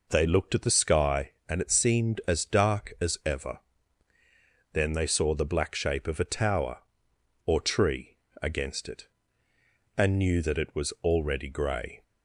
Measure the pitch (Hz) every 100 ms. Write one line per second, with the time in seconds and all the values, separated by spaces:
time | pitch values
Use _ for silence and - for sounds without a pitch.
0 | _ 78 82 90 - 113 117 - - 80
1 | 71 69 71 _ - 82 - - 120 117
2 | 113 110 - 85 - 104 104 104 - -
3 | 85 - 78 67 67 - _ _ _ _
4 | _ _ _ _ _ _ _ - 76 78
5 | 80 - 78 76 76 82 76 - - 69
6 | - 78 90 - 107 98 64 62 _ _
7 | _ _ _ _ - 80 - - 90 65
8 | - _ _ - 73 76 67 - - -
9 | - _ _ _ _ _ _ _ _ -
10 | 98 98 95 87 80 76 76 78 73 -
11 | 85 85 73 69 69 67 71 62 - -
12 | _ _